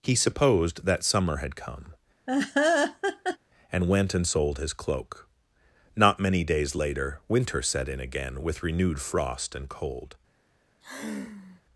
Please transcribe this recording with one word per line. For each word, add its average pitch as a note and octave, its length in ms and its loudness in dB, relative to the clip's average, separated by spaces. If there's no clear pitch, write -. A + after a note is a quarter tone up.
He B2+ 120 2
supposed F#2 680 4
that F2+ 180 2
summer F2+ 340 2
had C#2+ 180 -6
come, - 380 -12
and F2+ 160 0
went G2 260 4
and F2 140 0
sold D2 320 0
his D#2 140 -4
cloak. - 540 -6
Not G#2 240 6
many F#2+ 240 2
days D2+ 320 0
later, C#2+ 520 -4
winter A#2 340 2
set C2+ 260 -2
in C2+ 120 -6
again C2 420 -8
with D#2+ 220 -4
renewed E2+ 360 2
frost - 560 -4
and C2+ 140 -10
cold. - 480 -8